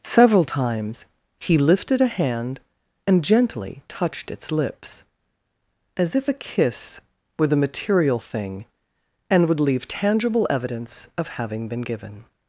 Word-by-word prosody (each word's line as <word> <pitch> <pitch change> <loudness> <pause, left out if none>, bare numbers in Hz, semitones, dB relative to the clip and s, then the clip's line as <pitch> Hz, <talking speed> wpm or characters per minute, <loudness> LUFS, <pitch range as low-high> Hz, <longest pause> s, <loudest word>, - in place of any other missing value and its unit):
Several 220 -7 +7
times 115 -5 -3 0.3
he 170 - +3
lifted 185 - +3
a 260 - +6
hand 130 - -3 0.5
and 180 -5 +4
gently 175 - +1
touched 175 -3 -5
its - - -10
lips, 155 -2 -4 0.9
as 175 -2 0
if 270 +1 0
a - - +4
kiss 275 - -3 0.4
were 155 - +4
the 150 0 +2
material 145 - +2
thing 100 -2 -8 0.6
and 175 -3 +5
would 165 -2 +1
leave 135 -4 0
tangible 220 +2 +1
evidence 120 -2 -5
of 165 -4 -3
having 110 -1 -6
been 120 +1 -5
given. 110 -2 -8
145 Hz, 135 wpm, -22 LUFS, 120-190 Hz, 0.9 s, Several